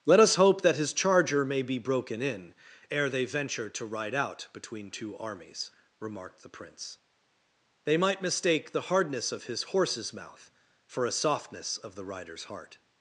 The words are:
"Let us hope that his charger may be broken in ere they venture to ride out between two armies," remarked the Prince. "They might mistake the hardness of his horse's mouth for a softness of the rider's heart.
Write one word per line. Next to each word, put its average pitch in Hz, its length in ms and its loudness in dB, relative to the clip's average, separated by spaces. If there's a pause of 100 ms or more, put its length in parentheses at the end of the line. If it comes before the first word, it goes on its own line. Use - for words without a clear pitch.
"Let 175 140 10
us 214 160 8
hope 190 260 6
that 160 160 4
his 147 160 -2
charger 156 520 4
may 135 180 0
be 127 160 -2
broken 120 440 -2
in 98 320 -6 (380)
ere 143 180 0
they 127 160 0
venture 131 460 -4
to - 140 -8
ride 107 300 -6
out 117 380 -4
between 104 380 -12
two 104 260 -10
armies," 98 540 -10 (280)
remarked 101 440 -12
the - 60 -20
Prince. - 500 -16 (840)
"They 151 120 4
might 190 240 2
mistake 170 500 0
the 147 120 -2
hardness 156 500 0
of 107 120 -8
his - 180 -6
horse's 165 500 0
mouth 90 380 -16 (340)
for 127 200 -2
a 113 60 0
softness - 680 -2
of - 180 -14
the 98 100 -10
rider's 90 400 -10
heart. 85 340 -14 (220)